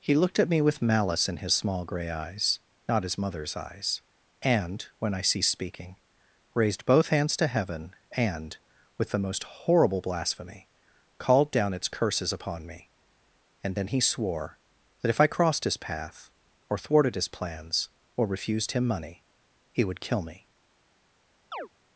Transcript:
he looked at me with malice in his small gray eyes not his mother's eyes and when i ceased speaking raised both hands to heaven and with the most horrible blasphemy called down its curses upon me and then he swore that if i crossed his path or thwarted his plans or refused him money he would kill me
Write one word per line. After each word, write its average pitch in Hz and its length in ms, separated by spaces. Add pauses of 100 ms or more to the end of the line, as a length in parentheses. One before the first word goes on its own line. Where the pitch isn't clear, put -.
he 143 120
looked 180 240
at 190 100
me 160 120
with 147 200
malice 107 480
in 87 80
his 95 160
small 95 320
gray 85 240
eyes 82 480 (320)
not 113 140
his 92 160
mother's 85 360
eyes 82 460 (400)
and 101 460 (100)
when 107 160
i 92 80
ceased - 300
speaking 92 460 (580)
raised 107 320
both 139 220
hands 147 280
to 175 80
heaven 95 500 (160)
and 82 460 (400)
with - 140
the 104 80
most 95 240
horrible 120 580
blasphemy 87 680 (500)
called 139 320
down 104 200
its 92 160
curses 98 460
upon 85 320
me 82 240 (760)
and 95 120
then 98 140
he 135 120
swore 87 580 (440)
that 117 80
if - 100
i 151 80
crossed - 380
his 101 100
path - 560 (380)
or 104 80
thwarted 143 380
his 92 120
plans 82 600 (260)
or 120 100
refused 107 460
him 123 160
money 82 380 (440)
he - 140
would 92 160
kill 104 220
me - 260 (1500)